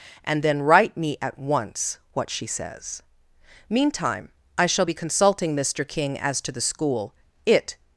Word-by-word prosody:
"And 155 0 -1
then 145 -2 +2
write 155 +3 +7
me 155 -5 -3
at 135 -3 -5
once 140 -6 -2
what - - -3
she - - -5
says. - - -7 0.6
Meantime, 280 +7 0 0.3
I 175 - +6
shall 185 +2 +3
be 170 -2 -2
consulting 175 +1 +2
Mister 140 +1 -1
King 140 -1 -4
as 140 -2 -1
to - - -5
the 120 - -8
school. 130 -7 -1 0.3
It - - +3
150 Hz, 160 wpm, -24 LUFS, 140-170 Hz, 0.6 s, write